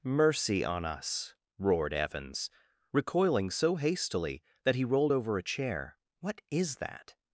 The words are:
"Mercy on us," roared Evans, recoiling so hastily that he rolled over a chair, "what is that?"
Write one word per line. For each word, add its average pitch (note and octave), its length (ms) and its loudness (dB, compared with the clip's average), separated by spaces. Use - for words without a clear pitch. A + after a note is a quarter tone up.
"Mercy C3+ 600 2
on F2 180 -2
us," - 520 -6
roared E2+ 340 2
Evans, D2 560 -4
recoiling C#3+ 580 2
so E3+ 240 0
hastily F2 680 -2
that C3 120 2
he B2+ 100 0
rolled C#3 280 4
over A2+ 260 2
a F#2 60 -2
chair, G2+ 540 -6
"what G#3 220 -8
is D#3 260 -2
that?" - 380 -10